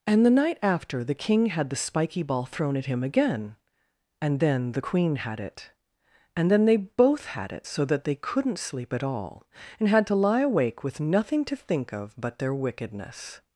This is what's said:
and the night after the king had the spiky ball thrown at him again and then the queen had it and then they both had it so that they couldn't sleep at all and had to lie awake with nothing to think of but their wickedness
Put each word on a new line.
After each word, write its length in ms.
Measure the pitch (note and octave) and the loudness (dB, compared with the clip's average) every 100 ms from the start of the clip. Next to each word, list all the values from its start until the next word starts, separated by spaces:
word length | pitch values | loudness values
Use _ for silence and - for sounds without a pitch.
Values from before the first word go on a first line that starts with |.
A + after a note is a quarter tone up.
| - | 4
and 180 | G#3+ | 4
the 40 | A#3+ | 6
night 280 | B3+ D#4 E4+ | 6 2 0
after 420 | G3+ F3 - C3 | 0 0 -2 -6
the 100 | A#2+ | -4
king 340 | C#3+ - G#3+ A3+ | -4 2 2 2
had 220 | E3 C#3 | 0 -2
the 60 | |
spiky 480 | C3 - E3 D#3+ F3+ | -4 -2 0 0 -2
ball 220 | D3 C3 | -2 -2
thrown 300 | B2+ - D3 | -2 -2 0
at 120 | C#3 C3+ | 0 -2
him 160 | B2 | -2
again 520 | C3 B3+ C#4+ B2 G#2+ A2 _ _ _ _ _ _ | 0 2 2 -2 -6 -14 _ _ _ _ _ _
and 180 | D3+ C#3 | 0 2
then 340 | D#3 C3+ B2 | 2 2 0
the 80 | A#2+ | -4
queen 380 | - F#3 F3 C#3 | -2 0 0 -2
had 220 | A2 A2 | -6 -8
it 320 | G2 - - _ _ _ _ _ _ | -10 -12 -20 _ _ _ _ _ _
and 160 | - E3+ | -2 4
then 140 | G#3 | 4
they 120 | A3 A3+ | 6 4
both 500 | F#3+ - B3+ D4 - | 0 4 4 4 -6
had 240 | - G2 | -10 -8
it 160 | - | -10
so 200 | - - C#3 | -8 -4 0
that 180 | C#3+ | 0
they 100 | - | 0
couldn't 440 | C#3 - C4+ C4+ F#3+ | -4 -2 -2 -2 -4
sleep 340 | - C3+ A#2+ | -6 -8 -6
at 100 | A#2+ | -4
all 440 | C3+ B2+ F#2 - _ - - - | -2 -4 -8 -12 _ -20 -20 -2
and 100 | G#3+ | 4
had 180 | A3 G#3 | 4 4
to 80 | |
lie 260 | G3+ G3 A#3 | 2 2 2
awake 420 | C#4 F#3+ A#2+ - | 2 2 0 -2
with 180 | C#3 - | -8 -4
nothing 440 | D3+ G3 A3 D4+ C#4+ | 0 0 2 -2 -2
to 100 | C#4 | -8
think 360 | - D#3+ B2 | -2 -2 -2
of 220 | G#2 G#2 - | -8 -10 -8
but 220 | A#2+ - | -8 -4
their 140 | C3 | -4
wickedness 880 | C3+ C3 - A2 G2+ - - - - _ | -2 -4 -4 -10 -10 -12 -14 -18 -20 _